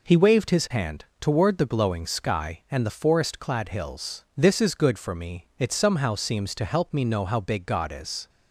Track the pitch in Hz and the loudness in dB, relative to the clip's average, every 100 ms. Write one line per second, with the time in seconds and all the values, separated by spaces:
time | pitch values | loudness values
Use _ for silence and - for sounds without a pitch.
0 | - 170 202 226 - 170 - 120 82 76 | 6 6 8 6 4 0 0 -4 -4 -8
1 | - _ - 151 196 185 143 113 101 85 | -16 _ 0 4 2 2 -2 2 0 0
2 | 82 - - 87 78 85 _ 135 110 - | -6 -6 -2 -2 -4 -10 _ -2 -2 0
3 | 156 165 - - - 120 107 104 73 65 | 2 2 0 -6 -6 -4 -4 -6 -8 -10
4 | - - _ - 170 - 214 - 147 110 | -12 -12 _ 4 4 4 0 2 0 0
5 | - 85 85 87 _ _ 131 - 208 175 | -6 -8 -8 -10 _ _ -4 0 2 2
6 | 135 107 - 110 98 - 113 156 175 147 | 0 -2 -4 -4 -4 -4 -2 -2 -2 -2
7 | 123 107 95 117 95 107 90 101 78 71 | 0 -2 -2 -4 -2 -6 -2 -4 -4 -8
8 | 80 - - _ _ | -10 -10 -12 _ _